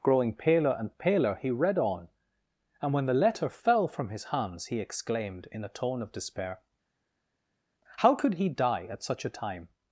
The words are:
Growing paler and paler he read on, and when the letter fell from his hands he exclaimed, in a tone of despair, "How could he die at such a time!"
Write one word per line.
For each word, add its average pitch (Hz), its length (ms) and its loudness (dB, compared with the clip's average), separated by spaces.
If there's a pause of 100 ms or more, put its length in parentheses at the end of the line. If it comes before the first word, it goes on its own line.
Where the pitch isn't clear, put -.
Growing 127 320 4
paler 156 440 2
and - 180 -8
paler 160 380 2
he 131 160 -2
read 170 260 2
on, 92 320 0 (720)
and 143 100 0
when 139 140 2
the 131 80 2
letter 190 360 2
fell 226 380 2
from 123 220 -6
his 104 160 -10
hands 98 420 -4
he 120 120 -2
exclaimed, 104 720 -6
in 110 120 -8
a 98 60 -8
tone 127 320 -4
of 104 100 -8
despair, 92 480 -6 (1400)
"How 254 180 6
could 240 180 0
he 185 140 0
die 123 380 0
at - 180 -10
such - 200 -4
a 117 60 -4
time!" 90 380 -8 (240)